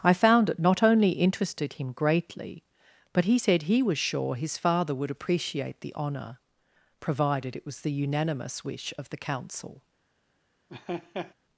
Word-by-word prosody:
I 180 - +8
found 225 +3 +6
it - - -2
not 180 +4 +4
only 220 -3 +7
interested 180 -4 0
him 140 -5 -7
greatly, 155 +6 -2 0.5
but 180 -1 +3
he 235 +6 +4
said 195 -9 +3
he 220 - +3
was 190 - +1
sure 65 - -1
his 155 +4 -4
father 170 -4 +1
would 140 +1 -4
appreciate 155 -2 -3
the - - -11
honour, 140 -5 -7 0.6
provided 145 -4 -1
it - - -14
was 145 -4 -11
the 150 - -3
unanimous 145 0 -3
wish - - -7
of - - -11
the - - -8
Council. - - -8
160 Hz, 150 wpm, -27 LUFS, 140-185 Hz, 0.6 s, I